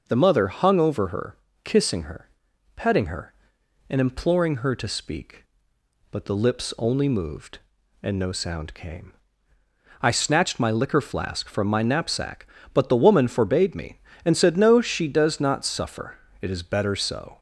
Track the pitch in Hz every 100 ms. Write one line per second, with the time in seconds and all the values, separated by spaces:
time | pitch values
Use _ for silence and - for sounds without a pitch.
0 | _ 117 160 151 95 - 185 190 160 135
1 | 92 - - - _ _ - - - 95
2 | 73 - - _ _ _ _ - 233 196
3 | 95 78 - _ _ _ _ _ _ 135
4 | 131 127 170 175 165 135 135 120 - -
5 | - 78 - - _ _ _ _ _ _
6 | _ 104 - 101 120 - - - 113 135
7 | 143 110 80 71 - - _ _ _ _
8 | 107 98 92 90 90 82 80 - 90 87
9 | 87 _ _ _ _ _ _ _ _ -
10 | 120 - - 151 185 - 117 110 135 151
11 | - 82 - - - - 101 107 113 147
12 | 170 - - - - - - - - 120
13 | 175 190 120 - 101 139 190 85 - -
14 | - - 175 160 180 165 220 233 226 -
15 | 160 151 156 - 139 135 - - - -
16 | - - _ - 92 92 87 104 101 98
17 | - - 50 -